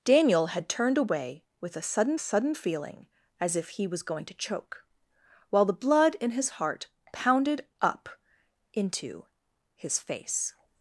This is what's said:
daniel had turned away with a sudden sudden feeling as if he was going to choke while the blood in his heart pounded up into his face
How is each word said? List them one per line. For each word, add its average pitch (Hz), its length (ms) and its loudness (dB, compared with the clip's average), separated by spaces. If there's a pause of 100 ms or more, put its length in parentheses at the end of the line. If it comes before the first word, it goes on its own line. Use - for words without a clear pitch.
daniel 247 440 6
had 170 200 -6
turned 254 300 0
away 156 460 -2 (160)
with 175 180 -8
a 160 40 -6
sudden 254 360 2
sudden 269 380 0
feeling 160 540 -6 (340)
as 175 160 -2
if 165 140 -4
he 196 160 -4
was 175 160 -6
going 156 240 -6
to 185 80 -16
choke - 500 -10 (640)
while 202 160 6
the 196 80 2
blood 302 480 4
in 240 100 0
his 269 200 -4
heart - 380 -6 (220)
pounded 262 540 0 (160)
up - 280 -2 (680)
into 180 500 -6 (500)
his - 240 -6
face - 540 -6 (280)